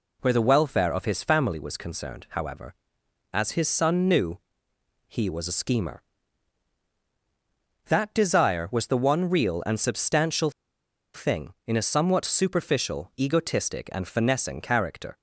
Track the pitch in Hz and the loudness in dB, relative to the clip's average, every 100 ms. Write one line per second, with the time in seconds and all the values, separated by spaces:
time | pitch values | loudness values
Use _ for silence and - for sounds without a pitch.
0 | _ _ 131 117 113 139 156 104 85 78 | _ _ 0 4 6 4 4 2 2 0
1 | - 95 - 156 123 80 73 - 85 85 | -2 -4 0 2 2 -2 -8 -8 -10 -8
2 | 69 58 - 82 76 67 62 - _ _ | -10 -12 -8 -6 -6 -10 -14 -16 _ _
3 | _ _ _ 98 107 - 156 - 160 175 | _ _ _ -4 -2 -2 -2 0 0 2
4 | 185 165 85 90 _ _ _ _ _ _ | 2 2 2 -6 _ _ _ _ _ _
5 | _ - 101 82 85 - - 120 82 - | _ -4 -2 -2 -6 -6 -2 -2 -2 -8
6 | _ _ _ _ _ _ _ _ _ _ | _ _ _ _ _ _ _ _ _ _
7 | _ _ _ _ _ _ _ _ - 165 | _ _ _ _ _ _ _ _ 0 0
8 | 214 - 196 180 123 87 85 120 - 123 | 0 0 4 4 4 2 0 -2 0 2
9 | 131 156 180 180 104 85 - 110 - 107 | 2 2 2 2 2 0 -2 -2 -2 -2
10 | - 156 160 - 156 - _ _ _ _ | 0 2 2 0 -2 -4 _ _ _ _
11 | _ - - 90 71 - - 113 - 147 | _ -6 -4 -2 -6 -14 -2 -2 0 0
12 | 170 185 - - 190 175 - 139 - 73 | 2 2 0 -2 0 0 0 -2 0 -6
13 | 87 - 135 165 - 104 - 64 - 95 | -8 -4 0 0 0 -2 -2 -8 -8 -6
14 | 92 - 113 131 - 67 - 120 87 - | -4 0 2 0 -4 -8 0 0 0 -6
15 | - - | -14 -12